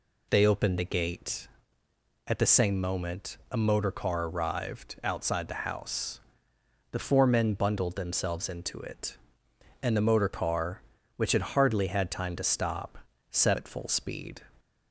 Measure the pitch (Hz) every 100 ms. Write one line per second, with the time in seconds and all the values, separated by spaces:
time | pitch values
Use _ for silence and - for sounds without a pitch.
0 | _ _ _ 104 104 101 101 90 90 90
1 | 85 - - - - - _ _ _ _
2 | _ _ - 117 117 - 107 95 92 95
3 | 87 92 - - - 110 107 107 101 -
4 | 98 85 82 87 82 90 95 113 - -
5 | 110 90 - 90 85 - - 92 - -
6 | - - - _ _ _ _ _ _ 120
7 | - 135 131 117 113 101 104 101 90 85
8 | 87 - 87 85 - 87 - - - -
9 | - - _ _ _ _ - _ 127 110
10 | 107 110 101 - 85 85 85 - - _
11 | _ - 110 113 90 - 135 107 95 98
12 | 92 - 90 87 90 - 87 85 - -
13 | - _ _ - 110 98 - - - -
14 | - 50 50 - - _ _ _ _